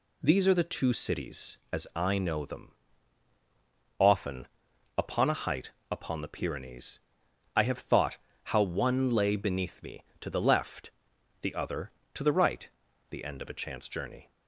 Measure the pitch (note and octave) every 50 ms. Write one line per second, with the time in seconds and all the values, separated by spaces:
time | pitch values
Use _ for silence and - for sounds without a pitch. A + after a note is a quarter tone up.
0 | _ _ _ _ - C3+ F3 G3 F#3 F#3+ F#3 F3 E3+ - - - C#3 B2+ A#2+ -
1 | - - F2+ D#2 C2+ A1 - - - - - _ _ _ - E2+ - - _ E2
2 | F2 F#2+ G2+ G2 F#2+ F2 D#2+ D#2 D2 C#2 D2 B1 G1+ - _ _ _ _ _ _
3 | _ _ _ _ _ _ _ _ _ _ _ _ _ _ _ _ _ _ _ _
4 | G2 G2+ G2+ - - D2 C2+ B1+ A#1+ - _ _ _ _ _ _ _ _ _ -
5 | F#2 - - - B2+ D3 D3+ - - F#2 C#2+ C2 - - _ _ _ _ - -
6 | - - E2+ D#2 D2 - - - - E2+ D2+ C#2 C2 B1+ B1 B1 - - - -
7 | _ _ _ _ _ _ _ _ _ _ _ A2 G#2+ A#2+ B2+ - - - A#2+ G2+
8 | D#2 C2 - - _ _ _ _ _ - - G#2+ G#2 F#2 E2+ F#2 A#2 B2+ B2+ C3
9 | C3 B2+ A#2+ G#2+ G2+ G#2 G#2 G2 G2+ G#2 F#2 F#2 F#2 F2 - - - C2+ A1 -
10 | _ _ _ _ - G2 F2 F2+ G2 B2+ C3 D#2+ - - - - - - _ _
11 | _ _ _ _ _ _ _ _ - G2 D#2 F2 D2+ - D2 D2+ F#2 - _ _
12 | _ _ _ - C#3 D3+ D3 F3+ F3 G2+ B1+ - - - _ _ _ _ _ _
13 | _ _ - C2 - C#2+ D2 - - - - - - D2+ C2+ B1 - - - E2
14 | C#2 A#1+ A1 A1 - _ _ _ _